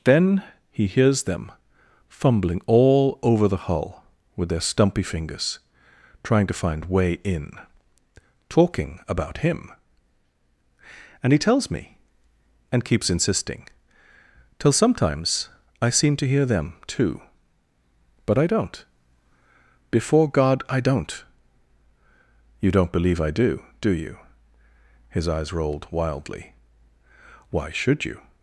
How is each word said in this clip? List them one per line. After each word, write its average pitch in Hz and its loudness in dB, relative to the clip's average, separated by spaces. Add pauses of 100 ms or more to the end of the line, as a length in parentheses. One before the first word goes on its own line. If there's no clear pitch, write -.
Then 185 4 (280)
he 104 -2
hears 131 2
them - -6 (580)
fumbling 92 2
all 135 4
over 110 4
the 95 -2
hull - -4 (320)
with 87 -4
their 82 -2
stumpy 101 2
fingers, - -8 (640)
trying 107 2
to - -4
find 80 -4
'way 92 2 (100)
in, 85 -4 (960)
talking 90 0
about 85 -6
him. - -4 (1500)
And 127 2
he 151 4
tells 247 2
me, - -10 (760)
and 123 0
keeps - 0
insisting, - -4 (920)
till 143 4
sometimes 85 0 (320)
I 120 2
seem 147 2
to 143 -4
hear 139 2
them, 85 -2 (100)
too. - -2 (1040)
But 107 2
I 143 2
don't. 175 -4 (1040)
Before 156 2
God, 131 2
I 131 -2
don't! 127 -2 (1400)
You 98 2
don't 90 2
believe 87 0
I 78 -2
do, 78 -2 (160)
do 107 0
you?" 80 -6 (920)
His 85 -4
eyes 78 -4
rolled 76 -6
wildly. 80 -6 (1000)
"Why 78 -4
should - -2
you?" - -10 (220)